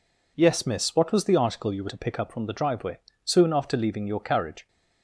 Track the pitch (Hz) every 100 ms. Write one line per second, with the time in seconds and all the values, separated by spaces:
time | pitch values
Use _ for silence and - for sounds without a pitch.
0 | _ _ _ - 165 - - 101 - -
1 | 165 214 - 185 117 - 110 98 98 -
2 | 123 - 110 - 107 107 147 120 - -
3 | _ _ - 180 170 151 - 127 110 104
4 | 104 104 - 123 78 - _ _ _ _